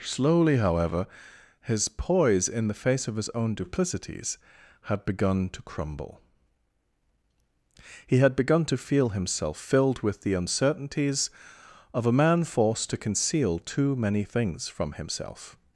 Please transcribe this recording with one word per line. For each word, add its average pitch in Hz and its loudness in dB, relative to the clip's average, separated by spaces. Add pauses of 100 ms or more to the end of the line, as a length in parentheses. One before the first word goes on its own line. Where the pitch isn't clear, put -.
Slowly, 156 4
however, 85 2 (540)
his 110 -2
poise 131 2
in 113 -2
the 104 -2
face 131 -2
of 110 -4
his 107 -4
own 113 -2
duplicities - -6 (460)
had 101 -4
begun 95 0
to - -14
crumble. - -10 (1900)
He 131 4
had 131 6
begun 156 2
to 135 0
feel 139 2
himself 90 -4
filled 135 2
with 104 -2
the 101 0
uncertainties 139 -2 (640)
of 117 -2
a 120 4
man 165 4
forced 110 0
to - -4
conceal 104 0
too 139 -2
many 104 0
things 101 -4
from 76 -6
himself. - -10 (180)